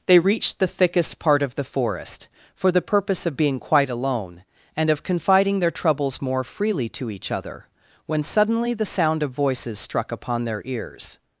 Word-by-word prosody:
They 180 - +9
reached 195 +6 +3
the 190 -2 +1
thickest 175 -2 +1
part 145 -3 +4
of 135 -3 -3
the 140 - -3
forest, 120 -7 -4 0.3
for 190 - +2
the 180 0 +3
purpose 195 -3 0
of 155 - -3
being 145 -4 +1
quite 140 -1 +3
alone, 120 -8 -3 0.3
and 160 0 +1
of 155 -2 +1
confiding 190 +2 +3
their 170 -2 +2
troubles 145 -6 -1
more 130 -1 -1
freely 200 - -2
to 120 -1 -6
each 100 - -7
other, - - -6 0.4
when 155 -1 0
suddenly 230 +8 +1
the 215 -3 -2
sound 160 -3 +1
of 145 -3 -1
voices 130 -5 -2
struck 115 +1 -3
upon 120 +1 -3
their 110 -2 -4
ears." 125 -3 -7
150 Hz, 185 wpm, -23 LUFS, 125-180 Hz, 0.4 s, They